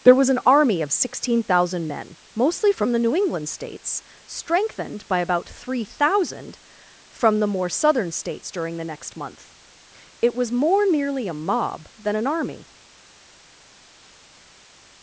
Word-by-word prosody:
There 250 Hz, 0 st, +11 dB
was 270 Hz, 0 st, +4 dB
an 260 Hz, -2 st, +3 dB
army 260 Hz, -, +6 dB
of 150 Hz, -2 st, -4 dB
sixteen 240 Hz, -, +1 dB
thousand 180 Hz, -3 st, +1 dB
men 155 Hz, +2 st, -9 dB, 0.2 s
mostly 335 Hz, -, +3 dB
from 245 Hz, -10 st, -1 dB
the 235 Hz, -, +2 dB
New 235 Hz, +1 st, +2 dB
England 325 Hz, -, 0 dB
States -, -, -5 dB, 0.2 s
strengthened 345 Hz, -, -3 dB
by 185 Hz, -, +2 dB
about 175 Hz, -1 st, -1 dB
three 250 Hz, -2 st, -5 dB
thousand 330 Hz, -, 0 dB, 0.5 s
from 215 Hz, -3 st, +2 dB
the 210 Hz, -, +2 dB
more 185 Hz, -3 st, -1 dB
southern 255 Hz, -, +2 dB
states -, -, -6 dB
during 165 Hz, -1 st, -6 dB
the 165 Hz, -, -6 dB
next 160 Hz, +1 st, -10 dB
month. -, -, -12 dB, 0.7 s
It 235 Hz, +1 st, +3 dB
was 245 Hz, -1 st, -2 dB
more 365 Hz, +11 st, +3 dB
nearly 280 Hz, -, 0 dB
a 170 Hz, -, -5 dB
mob 165 Hz, +1 st, -3 dB
than 210 Hz, 0 st, -1 dB
an 220 Hz, +5 st, -1 dB
army. 320 Hz, +3 st, -4 dB
235 Hz, 150 wpm, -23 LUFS, 180-280 Hz, 0.7 s, There